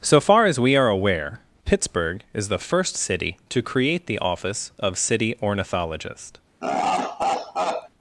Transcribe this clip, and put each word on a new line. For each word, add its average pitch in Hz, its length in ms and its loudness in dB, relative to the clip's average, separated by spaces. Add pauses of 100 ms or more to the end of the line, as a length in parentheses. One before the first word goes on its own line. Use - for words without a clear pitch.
So 151 160 6
far 214 260 6
as 160 140 2
we 127 160 4
are 135 120 4
aware, 95 540 0 (240)
Pittsburgh 90 580 0 (100)
is 104 140 -4
the 101 100 0
first - 380 -2
city 85 420 -2 (120)
to 127 120 0
create 139 460 -2
the 107 100 -4
office - 640 -4
of 95 180 -2
City 113 460 0
Ornithologist. 92 960 -4 (1600)